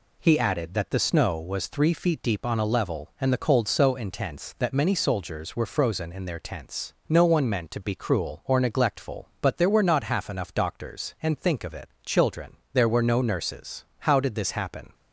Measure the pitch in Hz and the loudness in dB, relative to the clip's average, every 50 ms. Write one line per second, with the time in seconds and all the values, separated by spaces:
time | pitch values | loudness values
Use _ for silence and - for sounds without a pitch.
0 | _ _ _ _ - 170 156 131 120 104 95 85 82 80 90 104 101 _ - 120 | _ _ _ _ 4 4 4 4 2 0 0 -2 -4 -4 -2 -4 -2 _ -2 -2
1 | - - - 160 123 98 85 80 80 90 95 98 - - - 143 147 165 170 - | 0 2 2 4 4 2 0 -2 -4 -4 -4 -4 -4 -6 -2 0 2 2 2 0
2 | - 180 165 - - 123 107 - - 123 117 113 107 107 113 120 104 87 82 73 | -2 -2 -2 0 0 0 0 0 0 -2 0 0 0 2 2 0 0 -2 -6 -8
3 | 76 _ _ _ 135 135 127 - - - 143 120 110 - - - 143 135 127 131 | -8 _ _ _ 0 0 0 0 2 4 4 4 4 0 2 2 2 2 2 -2
4 | 113 95 - - 110 85 73 - - - - _ 127 110 131 135 147 180 202 - | -6 -6 -6 -6 -6 -8 -8 -10 -14 -16 -4 _ -4 0 0 0 2 2 0 0
5 | - 151 120 101 90 - 82 78 80 - - 120 117 - - - 139 117 101 - | 0 0 0 0 -2 -6 -8 -8 -8 -8 -4 -4 -4 -2 2 2 2 2 0 -2
6 | 85 82 87 95 95 90 85 82 - - 90 85 69 - - - - - _ _ | -6 -8 -8 -8 -6 -6 -6 -8 -8 -10 -10 -10 -12 -10 -10 -10 -10 -12 _ _
7 | _ - 156 170 175 170 165 156 139 117 104 90 85 - - 107 - 107 95 _ | _ 2 4 4 6 6 4 4 2 2 0 -2 -4 -6 -10 -6 -4 -4 -6 _
8 | - - 139 104 85 76 73 - _ - 131 131 127 120 107 131 123 104 _ - | 0 0 0 2 2 -2 -6 -8 _ 0 2 2 2 0 2 2 0 0 _ -6
9 | - - 131 95 - _ _ _ - 139 - - 175 190 208 214 202 180 160 143 | -12 -10 -12 -12 -12 _ _ _ 0 0 2 4 2 4 4 4 4 4 2 2
10 | 117 107 120 104 - - 98 92 90 - - - 98 87 _ _ - 67 - - | 0 0 -2 -2 -2 -4 -6 -6 -6 -4 0 0 0 0 _ _ -12 -12 -10 -10
11 | - - - _ - 160 156 - - 180 151 - - 82 76 71 - _ _ _ | -12 -12 -10 _ -2 -2 -2 0 0 -2 -2 0 -4 -8 -8 -10 -14 _ _ _
12 | _ - - 185 151 113 - 82 73 69 - _ _ _ - 131 120 113 113 120 | _ 0 2 2 2 2 0 -4 -12 -12 -16 _ _ _ 2 2 2 4 4 2
13 | 117 120 120 123 127 113 98 85 - - - - - - - - _ _ _ _ | 2 2 2 2 2 0 -2 -2 -4 -6 -8 -10 -12 -14 -16 -16 _ _ _ _
14 | - 156 143 135 127 131 104 110 98 - - 110 98 92 - 78 80 85 _ _ | 0 2 2 4 2 0 -2 -2 -4 -2 -4 -4 -6 -6 -8 -12 -14 -16 _ _
15 | _ _ | _ _